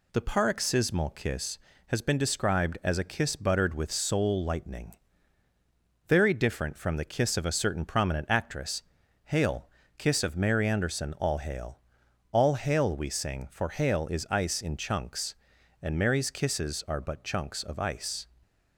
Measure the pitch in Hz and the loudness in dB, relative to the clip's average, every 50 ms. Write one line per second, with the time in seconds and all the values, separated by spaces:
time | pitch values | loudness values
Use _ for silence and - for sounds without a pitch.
0 | _ _ - 117 - - - 202 214 226 - - - - - 127 113 - - 87 | _ _ -2 -2 -2 2 2 2 2 2 0 0 -2 2 2 2 2 2 0 0
1 | 78 73 - - - 78 67 64 - - - - _ - - _ _ - - 110 | 0 0 -4 -4 -4 -2 -2 -2 -4 -8 -8 -12 _ -20 -20 _ _ -4 -4 0
2 | - - 147 135 139 135 - - - 104 95 92 87 85 85 - - 90 87 90 | 2 0 2 2 2 0 0 0 2 4 4 4 4 2 0 0 0 0 2 2
3 | 92 - - - 151 147 - - 101 98 92 95 95 90 78 78 78 - - - | 0 -4 -2 -2 -2 -2 -2 -2 2 2 4 4 4 2 0 -2 -4 -2 -2 -4
4 | - - 104 101 104 104 101 95 85 82 82 80 - - 65 60 58 57 - _ | -2 0 2 2 2 2 2 0 0 -2 -2 -4 -4 -8 -12 -10 -12 -14 -16 _
5 | _ _ _ _ _ _ _ _ _ _ _ _ _ _ _ _ _ _ _ _ | _ _ _ _ _ _ _ _ _ _ _ _ _ _ _ _ _ _ _ _
6 | _ - 156 175 202 214 175 113 123 113 - - 80 76 71 - - 90 80 78 | _ 4 6 6 6 4 4 4 2 0 2 0 -4 -4 -4 -2 -2 0 0 0
7 | 78 - - - 123 - - 98 82 85 82 - - 107 82 82 80 - - 113 | -2 -4 0 0 0 0 0 0 0 0 -2 0 0 0 0 -2 -6 0 2 2
8 | 104 92 80 76 76 - 110 117 - - - 69 67 - - - _ _ _ _ | 2 2 0 -2 0 2 0 0 0 -4 -10 -10 -8 -6 -8 -8 _ _ _ _
9 | _ _ _ _ _ - 147 156 147 90 67 60 - _ _ _ _ _ _ - | _ _ _ _ _ -2 0 2 2 2 0 -2 -8 _ _ _ _ _ _ 0
10 | - 151 143 - - 87 78 87 98 107 113 113 107 107 110 104 90 82 - - | 0 2 2 2 0 -2 0 2 2 4 4 4 4 2 2 2 0 -2 -2 -4
11 | 76 71 76 - - 82 76 73 69 78 69 62 60 60 64 _ _ _ _ _ | -4 -6 -4 -2 0 0 0 0 -4 -6 -6 -6 -8 -10 -12 _ _ _ _ _
12 | _ _ _ _ _ _ - 113 127 147 147 123 - 143 147 156 143 101 76 69 | _ _ _ _ _ _ 2 4 4 4 2 0 0 0 2 2 2 2 0 -2
13 | 73 69 - - - 69 67 65 65 69 - - - 82 - - 151 139 107 80 | -4 -4 -4 -4 -4 -4 -6 -6 -8 -12 -6 -4 -4 -4 -2 0 0 2 2 0
14 | 78 - 87 80 - - 98 101 92 85 - - - 85 76 71 - - 110 82 | 0 -2 -4 -4 -2 0 0 0 0 0 -2 -4 -2 -4 -4 -4 -2 -2 -2 -2
15 | 64 60 - - - - - _ _ _ _ _ _ _ _ _ - 82 78 80 | -4 -6 -8 -8 -8 -8 -10 _ _ _ _ _ _ _ _ _ -4 -2 0 2
16 | 98 117 131 139 131 - - - 143 135 - - 80 76 73 - - - 78 71 | 4 4 2 2 0 -4 -4 -2 -2 -2 -2 -2 -4 -4 -4 -6 -6 -4 -6 -4
17 | 65 - 76 - - - - 98 76 71 - - - - 76 82 98 95 - - | -4 -6 -8 -8 -8 -6 -4 -4 -4 -6 -8 -10 -8 -8 -6 -4 -4 -4 -4 -6
18 | - - - - - _ _ _ _ _ _ _ _ _ _ | -8 -8 -8 -8 -10 _ _ _ _ _ _ _ _ _ _